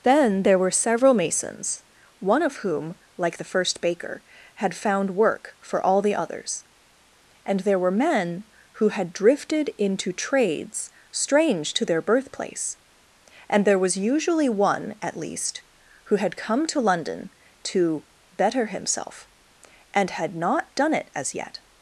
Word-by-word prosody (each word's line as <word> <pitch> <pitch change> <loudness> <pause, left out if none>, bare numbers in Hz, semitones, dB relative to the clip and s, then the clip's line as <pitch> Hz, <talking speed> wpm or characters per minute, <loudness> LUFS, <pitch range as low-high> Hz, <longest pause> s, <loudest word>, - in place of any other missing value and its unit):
Then 250 -7 +5
there 190 -2 +6
were 185 0 +2
several 235 +7 +5
masons, 230 - -1 0.4
one - - +3
of 305 -3 0
whom, 165 -2 -4 0.2
like 170 -1 -2
the - - -9
first 185 +1 0
baker, 170 0 -4 0.3
had - - -2
found 195 -3 -1
work 210 -1 +1
for - - -3
all 190 +2 +4
the 205 0 +1
others, - - -5 0.8
and 195 -1 0
there 195 -1 +2
were 180 0 +2
men 200 - 0 0.3
who 215 -1 +2
had 190 -4 -4
drifted 295 +8 +3
into 195 -2 -1
trades 255 +7 -1 0.2
strange 260 - +2
to 230 - +1
their 170 -5 +1
birthplace, 250 +9 -2 0.7
and 210 -1 +3
there 200 -2 +6
was 185 0 +2
usually 300 - +2
one 205 -3 0
at - - -6
least - - -4 0.4
who 210 - +2
had 195 -3 -2
come 245 +9 -1
to 300 - 0
London 195 - -1 0.3
to 165 -7 0 0.3
"better 220 +4 +2
himself" 200 - -4 0.6
and 200 -2 +2
had 165 +1 -5
not 170 +2 -1
done 290 +3 +2
it - - -3
as - - -3
yet. - - -9
200 Hz, 150 wpm, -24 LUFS, 185-250 Hz, 0.8 s, there